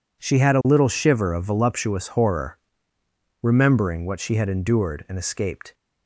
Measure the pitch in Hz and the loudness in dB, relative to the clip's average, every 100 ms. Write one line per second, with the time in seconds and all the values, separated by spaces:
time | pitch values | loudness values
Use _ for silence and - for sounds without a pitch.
0 | _ _ - 135 139 135 127 147 131 - | _ _ -2 2 4 4 4 4 2 2
1 | 156 123 95 85 92 104 120 - 113 98 | 2 2 0 -2 -2 0 0 -2 -4 -4
2 | - - 110 85 67 - _ _ _ _ | -4 0 0 0 -6 -12 _ _ _ _
3 | _ _ _ _ 117 123 139 123 95 82 | _ _ _ _ 2 4 4 4 2 -2
4 | 87 95 - 110 101 95 92 117 92 73 | -6 -8 -4 -2 -2 -2 0 0 0 -6
5 | - 92 - - 98 - - _ _ _ | -10 -8 -8 -6 -6 -6 -16 _ _ _